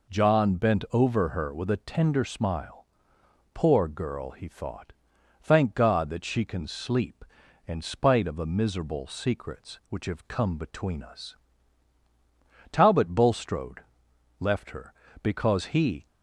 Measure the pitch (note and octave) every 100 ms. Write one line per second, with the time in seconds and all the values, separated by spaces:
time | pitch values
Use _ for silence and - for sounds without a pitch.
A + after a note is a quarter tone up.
0 | _ F#2+ G#2 A2 G#2 F2+ A2 G#2 - A#2
1 | C3 A#2 E2 F2 D2 D2 F#2 G#2 - -
2 | D#3+ C#3+ A#2 - G#2 E2 C2+ - _ _
3 | _ _ _ _ _ - E3 B2+ E2 D2
4 | D#2 C#2 C2+ - E2 - C#2 A1+ - -
5 | _ _ _ _ - D#3 B2+ - A2+ F2+
6 | D#2 E2 - A#2+ G#2+ F#2+ D2+ - - B2
7 | B2+ _ - _ _ _ - E2+ - -
8 | C#3 B2 F2 D2+ D#2+ F#2 A2 F2+ D2+ D2+
9 | C2 - C3 A#2 - B1+ - - _ -
10 | - E2 _ - G#2+ D#2+ E2 - F#2+ D#2
11 | - - - - _ _ _ _ _ _
12 | _ _ _ _ _ _ - - G3 F3
13 | F2 F2+ A#2+ A2 - D#2 B1+ B1+ - _
14 | _ _ _ _ F#2+ G2+ - - - _
15 | - - G#2+ G2 A2+ G2 - D#3 D3+ D2+
16 | _ _